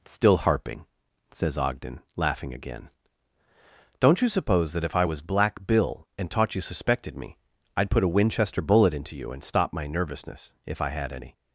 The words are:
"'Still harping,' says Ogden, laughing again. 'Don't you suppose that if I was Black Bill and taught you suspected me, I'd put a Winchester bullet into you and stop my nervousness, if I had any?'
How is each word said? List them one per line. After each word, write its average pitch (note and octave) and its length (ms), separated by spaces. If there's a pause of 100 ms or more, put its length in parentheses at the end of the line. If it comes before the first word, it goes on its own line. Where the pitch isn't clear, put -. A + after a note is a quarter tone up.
"'Still G2+ 320
harping,' - 480 (460)
says D2 260
Ogden, B1+ 440 (140)
laughing C#2+ 380
again. A#1+ 360 (1080)
'Don't D3 220
you B3 80
suppose F2 440
that E2+ 100
if E2 120
I F2+ 100
was D#2+ 180
Black F#2+ 460
Bill G#2 400 (100)
and F2+ 140
taught A2 240
you F#2 60
suspected - 560
me, A#1+ 200 (380)
I'd G2 160
put G#2 140
a F#2 40
Winchester G2+ 540
bullet F#2 340
into D2 220
you B1 160
and C#2 100
stop - 300
my D#2 140
nervousness, D2+ 680 (140)
if - 160
I C#2+ 80
had C#2+ 220
any?' B1+ 240 (180)